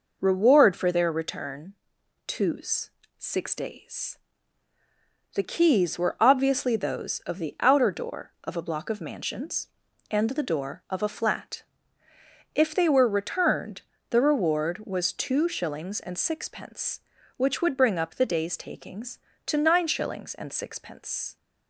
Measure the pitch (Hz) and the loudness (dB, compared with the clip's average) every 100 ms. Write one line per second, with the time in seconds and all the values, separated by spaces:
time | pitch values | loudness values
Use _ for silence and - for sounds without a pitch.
0 | _ _ 190 185 220 294 226 - 180 175 | _ _ 0 4 8 10 8 6 0 2
1 | 170 156 160 180 143 139 170 - _ _ | 0 0 -6 -8 -8 -10 -14 -18 _ _
2 | _ _ - - 190 - - - - _ | _ _ -14 -2 -2 -2 -4 -6 -6 _
3 | _ _ - 190 - - 135 - _ - | _ _ -6 -6 -6 -8 -8 -10 _ -12
4 | - - _ _ _ _ _ _ _ _ | -12 -14 _ _ _ _ _ _ _ _
5 | _ _ _ - 196 - 339 220 175 - | _ _ _ -6 -4 2 4 6 2 0
6 | 175 - 233 262 269 269 254 226 139 127 | -2 4 4 6 4 2 0 0 0 -4
7 | - - - 175 165 - 247 277 233 - | -6 -8 -6 -4 -6 0 4 4 2 0
8 | - - - _ - 175 170 156 165 208 | -6 -8 -12 _ -6 -6 -4 -6 -4 -6
9 | 151 104 - - 330 - - _ _ _ | -6 -8 -8 -6 -6 -8 -10 _ _ _
10 | _ 214 220 269 254 156 135 - _ 185 | _ 0 0 -2 -2 -2 -2 -10 _ -4
11 | 208 - 226 185 - - _ _ _ _ | -4 0 0 0 -6 -16 _ _ _ _
12 | _ _ - _ _ - 311 - 339 269 | _ _ -20 _ _ 0 2 4 4 4
13 | 247 202 - - 339 156 202 190 _ _ | 4 2 -2 0 2 2 -4 -12 _ _
14 | _ 240 285 285 170 151 156 180 214 185 | _ 2 4 4 2 2 -2 -4 -4 -2
15 | 175 - - 269 339 - 165 147 175 214 | -2 -6 -2 0 0 -2 -4 -4 -6 -8
16 | - 180 - 320 - - - - - - | -6 -6 -4 -6 -8 -12 -14 -10 -8 -8
17 | _ _ _ _ 262 - 339 262 247 180 | _ _ _ _ 0 2 -2 2 2 2
18 | 165 - 254 165 165 - - 147 - 175 | -4 -2 0 0 -2 -6 -10 -12 -12 -12
19 | 240 - _ _ - 294 302 349 330 - | -12 -16 _ _ -4 0 4 2 0 -2
20 | 147 - - - 143 - - - - - | -4 -6 -10 -10 -10 -8 -10 -12 -14 -16
21 | - - - - _ _ | -12 -10 -10 -14 _ _